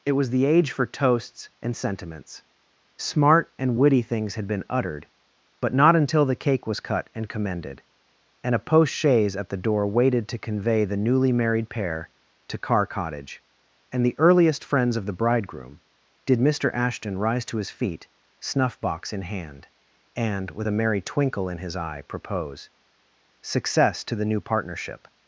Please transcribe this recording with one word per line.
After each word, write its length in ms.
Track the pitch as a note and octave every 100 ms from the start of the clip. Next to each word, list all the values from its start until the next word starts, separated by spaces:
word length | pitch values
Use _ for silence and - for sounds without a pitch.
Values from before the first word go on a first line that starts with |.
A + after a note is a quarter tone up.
It 100 | -
was 180 | C#3 C3
the 140 | B2+
age 260 | C3+ E3 D3
for 160 | - B2
toasts 600 | - C3+ B2 - - - _
and 140 | A#2+
sentiments. 680 | A#2+ A#2 F#2+ E2+ D#2+ - - _ _ _ _ _ -
smart 560 | - D#3 C#3+ E3 - -
and 180 | B2+ A#2
witty 240 | C#3+ C3+
things 360 | A2+ A2+ G#2+ A2
had 120 | G2+
been 160 | G2+ -
uttered, 380 | B2+ G2 D2+ D2 _ _ _ _ _
but 140 | A#2+
not 200 | C3 D3+
until 300 | E3 D3 D#3+
the 180 | C#3 B2+
cake 240 | C#3+ C3+ -
was 140 | G#2+
cut 300 | - G2 -
and 140 | A2+ G#2+
commended, 540 | A2 G2+ F2+ D2+ C2 _ _ _ _ _ _
and 120 | B2+
a 60 | A#2+
post 340 | - D#3+ D#3
chaise 420 | - D3 A#2+ G#2 F#2+
at 140 | G2+
the 80 | F#2+
door 280 | A2 G#2+ G#2
waited 400 | A2 C3 B2 A2
to 100 | A#2
convey 480 | - G#2+ G#2 A2 G2
the 100 | G2+
newly 380 | A2 C3 C3
married 340 | B2 A#2 A2+ A2
pair 420 | A#2+ F#2 D#2+ D#2+ _ _ _ -
to 100 | -
Carr 280 | - A2+ G2+
Cottage 560 | G#2+ E2+ D2 C2+ - _ _ _ _ _
and 140 | B2+ B2
the 100 | -
earliest 460 | E3 F3+ E3 C#3+
friends 320 | - C#3 B2 A2+
of 100 | G2
the 140 | F2+
bridegroom, 600 | A#2 A#2+ G2 D2+ B1+ D2 _ _ _ _
did 160 | - B2
Mister 340 | C3+ D3 C#3+
Ashton 440 | A#2+ B2 - G#2+ F#2+
rise 260 | A2 B2 -
to 120 | A2+
his 120 | G2
feet, 380 | - A2 E2+ - _ _ _
snuff 400 | - C#3 B2+ -
box 320 | G2+ D#2+ -
in 100 | G2+
hand, 460 | F2+ G2+ D#2+ C#2+ - _ _ _ _ -
and, 340 | A2+ G2 F#2+
with 160 | - G#2+
a 120 | G#2
merry 220 | A2+ G#2
twinkle 480 | - - C#3 G#2 F#2
in 100 | F2
his 160 | F2+
eye, 280 | F2 E2 D2 -
propose," 640 | F2+ - G2 D2+ C#2 - _ _ _ _ _ _ _
Success 600 | - C3 - - B2+ -
to 100 | -
the 120 | G#2+ G#2+
new 140 | G#2+
partnership 680 | - A2 D#2 E2+ - - _ _